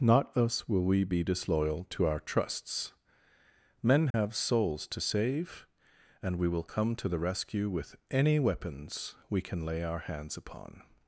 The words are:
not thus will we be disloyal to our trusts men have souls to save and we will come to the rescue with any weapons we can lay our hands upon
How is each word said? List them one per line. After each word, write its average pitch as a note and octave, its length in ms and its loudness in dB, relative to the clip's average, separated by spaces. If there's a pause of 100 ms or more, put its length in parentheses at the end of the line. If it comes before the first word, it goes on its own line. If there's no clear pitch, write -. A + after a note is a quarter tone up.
not B2 300 6
thus A#2 340 0
will F#2+ 160 2
we F#2+ 200 4
be F2 200 2
disloyal E2 680 0
to F2 160 2
our D2+ 120 0
trusts - 760 -4 (880)
men C#3+ 240 4
have A2 280 0
souls F#2+ 520 -2
to - 120 -8
save B2+ 680 -4 (560)
and F2+ 140 -2
we F2 100 2
will E2+ 160 0
come A2+ 320 -2
to G#2 140 -4
the F2 100 0
rescue F#2+ 500 -2
with E2+ 280 -4 (120)
any D3+ 300 2
weapons E2+ 760 -4 (120)
we G2 120 2
can E2+ 240 -6
lay E2 180 -2
our E2+ 160 -2
hands D2+ 380 -8
upon - 520 -16 (180)